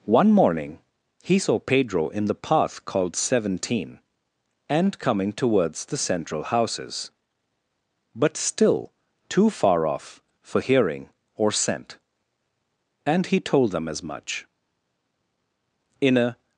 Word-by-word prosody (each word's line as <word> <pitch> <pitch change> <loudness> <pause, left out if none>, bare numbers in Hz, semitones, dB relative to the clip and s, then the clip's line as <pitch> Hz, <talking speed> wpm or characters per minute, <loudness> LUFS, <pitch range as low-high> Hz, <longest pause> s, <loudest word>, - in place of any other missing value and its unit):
One 210 +4 +6
morning 80 - +3 0.4
he 180 - +3
saw 195 - +1
Pedro 130 - +1
in 105 0 -4
the 105 0 -1
path - - 0
called 90 -3 -2
Seventeen 95 - -1 0.7
and 170 +6 +1
coming 100 -6 -1
towards 105 - 0
the - - -6
central 75 -1 -3
houses, 115 -2 -2 1.0
but - - +1
still - - +1 0.4
too 215 +4 +4
far 85 - +2
off - - -5 0.2
for - - -2
hearing 100 - +1 0.3
or 105 -1 +1
scent, - - -1 1.1
and 175 +5 +1
he 190 -1 +2
told 130 -9 +2
them 80 -1 -4
as 75 -1 -6
much. - - -8 1.5
"In 130 -2 +5
a 120 0 +1
115 Hz, 120 wpm, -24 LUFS, 90-145 Hz, 1.5 s, One